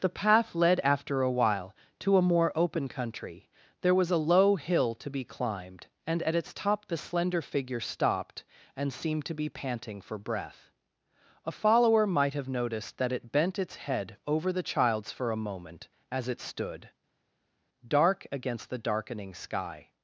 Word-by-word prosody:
The 185 - +2
path 215 +3 +4
led 170 +2 +5
after 140 -1 +1
a 130 - +3
while 105 -6 +1 0.2
to 195 0 +4
a 185 - +5
more 170 -2 +4
open 165 -3 +1
country, 125 -4 -8 0.3
there 180 0 +5
was 185 -1 +3
a 165 -4 +2
low 190 +5 +6
hill 140 -8 +1
to 130 - -9
be 135 -1 -3
climbed, 95 -8 -6 0.2
and 165 +1 0
at 160 - +1
its 170 0 -2
top 210 +1 -1
the 170 - -2
slender 175 +2 -1
figure 130 -4 -3
stopped 115 - -1 0.3
and 140 0 -2
seemed 155 +2 -3
to 165 - -4
be 150 0 -2
panting 115 -8 -6
for 105 +2 -8
breath. 100 - -7 0.8
A - - -3
follower 225 0 +5
might 140 -7 +2
have 140 -2 -4
noticed 120 -4 -3
that 130 -1 -1
it 120 -1 -5
bent 180 +7 +2
its 185 - -3
head 100 -9 -4
over 155 +5 0
the 180 -1 -2
child's 110 -3 +1
for 120 -3 -3
a 110 0 -3
moment 90 -5 -9 0.2
as 130 -1 -3
it 125 - -4
stood, - - -7 1.0
dark 170 +9 +4
against 125 -3 -5
the 125 - -4
darkening 105 -3 -4
sky. - - -7
140 Hz, 175 wpm, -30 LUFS, 120-175 Hz, 1.0 s, low